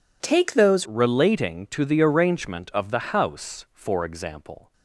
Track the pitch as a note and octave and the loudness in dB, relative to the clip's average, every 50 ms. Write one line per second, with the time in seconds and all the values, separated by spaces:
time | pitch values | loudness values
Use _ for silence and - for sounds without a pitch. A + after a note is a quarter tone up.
0 | _ _ _ _ - - C#4+ F4 F4+ - - C4 G#3 G3 F#3+ F#3 - A2 G#2+ A2+ | _ _ _ _ -4 0 2 2 2 2 4 6 6 6 6 2 -2 -4 0 2
1 | B2 A#2+ A#2+ B2+ D3+ G3 A3 - B2 F2 E2 E2+ G2 _ - - D3 C#3 D3+ D#3 | 2 4 4 4 4 4 4 0 -2 -4 -4 -10 -12 _ -4 -4 0 0 2 4
2 | D#3 D#3 D3 D#3+ F3 F3+ F3 D#3+ - - F2+ E2+ F2+ - - G#2 F#2+ G2+ A#2+ A#2 | 4 4 4 2 2 2 0 -2 -4 -8 -8 -10 -10 -6 -4 -6 -4 -2 -4 -4
3 | - - - G#3 D3+ F2 D2 - - - - - - _ _ _ - - G2+ F2 | -4 -2 0 0 0 0 -4 -10 -14 -14 -14 -16 -18 _ _ _ -6 -4 -2 -2
4 | E2+ E2 E2 E2 F2 E2 D2+ D2+ _ - D#2+ - - _ _ _ | -2 -6 -8 -10 -10 -10 -10 -12 _ -18 -20 -20 -20 _ _ _